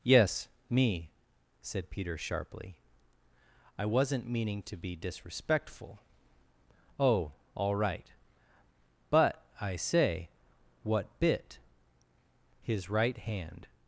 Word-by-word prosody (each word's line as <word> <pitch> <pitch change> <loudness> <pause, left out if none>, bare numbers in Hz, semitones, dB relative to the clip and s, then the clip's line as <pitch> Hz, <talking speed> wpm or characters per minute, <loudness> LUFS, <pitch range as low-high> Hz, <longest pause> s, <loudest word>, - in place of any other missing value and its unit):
"Yes, 125 -6 +7 0.2
me," 115 - +3 0.5
said 95 -1 -5
Peter 85 -5 -5
sharply. 90 +3 -6 1.0
"I 100 - -2
wasn't 130 +2 +2
meaning 110 -4 -1
to - - -9
be 90 0 -7
disrespectful." 80 - -3 1.0
"Oh, 110 - +4 0.2
all 100 +1 +1
right." 105 -5 -1 1.0
"But, - - +6 0.2
I 95 -3 -3
say, 90 - +2 0.5
what 110 -2 -1
bit?" 65 - +1 1.0
"His 100 -4 -3
right 115 +4 +2
hand." 105 -7 -7
105 Hz, 95 wpm, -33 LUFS, 90-120 Hz, 1.0 s, Yes